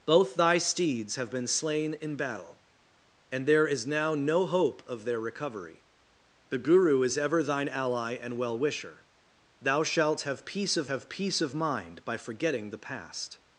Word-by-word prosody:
Both 175 +5 +6
thy 170 0 +6
steeds 165 -11 +1
have 130 -3 -4
been 125 -1 -4
slain 155 +5 0
in 155 -1 -5
battle, 135 -7 -6 0.7
and 130 +1 -3
there 155 +1 +6
is 140 -6 -1
now 150 +2 +1
no 155 +6 +2
hope 180 +1 +1
of 120 -4 -9
their 120 -1 -1
recovery. 115 +6 -8 0.7
The - - -1
Guru 150 0 +6
is 125 +2 +1
ever 155 +3 +2
thine 145 0 -1
ally 125 -3 -2
and 120 0 -7
well 120 -2 -2
wisher. 145 +3 -3 0.6
Thou 135 +3 +3
shalt 155 -1 +2
have 140 -2 -5
peace 195 -1 0
of 160 -5 -2
have 135 -2 -6
peace 190 -1 -1
of 160 -3 -2
mind 130 - -3
by 115 - -4
forgetting 115 -2 -3
the 110 - -10
past.' - - -9
145 Hz, 170 wpm, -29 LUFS, 125-160 Hz, 0.7 s, Both